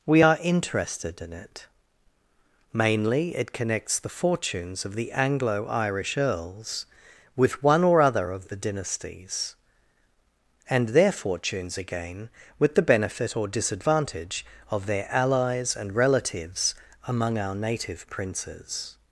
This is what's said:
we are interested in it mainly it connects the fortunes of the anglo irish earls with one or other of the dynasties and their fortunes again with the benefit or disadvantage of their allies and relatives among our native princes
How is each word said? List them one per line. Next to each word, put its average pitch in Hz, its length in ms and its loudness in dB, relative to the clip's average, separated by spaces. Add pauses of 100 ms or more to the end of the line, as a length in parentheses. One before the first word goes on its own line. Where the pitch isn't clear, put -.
we 160 180 8
are 160 200 8
interested 123 760 -2
in 85 140 -10
it - 320 -16 (1040)
mainly 113 640 2
it 123 160 -4
connects 113 460 -2
the - 180 -10
fortunes 95 720 -2
of 98 100 -8
the 117 180 -4
anglo 127 540 0
irish 107 520 -2
earls 101 680 -4 (480)
with 127 300 2
one 151 180 6
or 175 200 8
other 113 280 4
of 95 180 -8
the 101 100 -8
dynasties 92 960 -8 (1120)
and 123 200 2
their 170 220 6
fortunes 90 680 -6
again 90 500 -8 (320)
with 147 160 4
the 196 60 6
benefit 113 560 2
or 104 100 -2
disadvantage 104 960 -2 (240)
of 101 160 -2
their 101 240 -4
allies 127 680 0
and 101 200 -6
relatives 110 800 0 (320)
among 117 300 0
our 98 180 -2
native 107 520 -6
princes - 880 -10 (140)